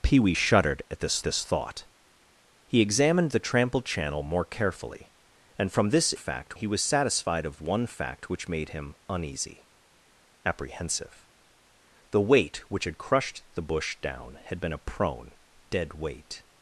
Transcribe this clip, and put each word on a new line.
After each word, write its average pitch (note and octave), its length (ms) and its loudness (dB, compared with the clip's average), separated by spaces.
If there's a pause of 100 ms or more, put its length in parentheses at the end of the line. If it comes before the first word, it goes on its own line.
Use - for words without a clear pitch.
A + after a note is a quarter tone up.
Pee - 180 8
wee G2 160 6
shuddered D#2 560 4
at D#2+ 100 -10
this - 220 -2
this - 200 -2
thought. - 440 -4 (800)
He A#2+ 140 4
examined C#3+ 520 4
the - 80 2
trampled B2 440 0
channel D2 380 -4
more D#2+ 220 0
carefully. - 680 -4 (460)
And G2 120 0
from G#2 200 2
this D#3+ 240 4
fact - 420 -10
he - 140 -8
was G2+ 140 0
satisfied F#2+ 640 0
of D2 160 -8
one G2+ 260 0
fact - 420 -10
which - 200 -4
made D#2+ 200 -4
him D2 260 -10 (140)
uneasy, D#2 580 -6 (760)
apprehensive. - 840 -6 (840)
The G#2 120 4
weight G2+ 480 4
which - 160 -4
had E2 120 -6
crushed - 460 -2 (100)
the - 80 -4
bush D#2+ 400 -2
down B1+ 440 -8
had - 160 -8
been E2 120 -2
a C#2+ 60 -6
prone, B1+ 540 -4 (360)
dead E2+ 240 -2
weight. D#2 520 -10 (160)